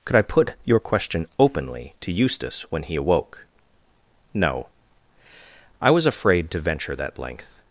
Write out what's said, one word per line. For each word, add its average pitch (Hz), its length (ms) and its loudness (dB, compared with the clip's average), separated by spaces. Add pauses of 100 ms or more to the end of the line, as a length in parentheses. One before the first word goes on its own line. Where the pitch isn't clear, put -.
Could - 100 -2
I 110 60 8
put - 300 2 (120)
your 113 160 4
question - 460 -2 (140)
openly 67 640 0
to 90 100 -6
Eustace 90 580 -2
when 78 140 -4
he 82 120 -6
awoke? 73 520 0 (840)
No; 76 360 -2 (1120)
I 127 100 4
was 160 140 4
afraid 90 460 2
to 87 80 -4
venture 78 360 -4
that 67 240 -8
length. 64 420 -14 (100)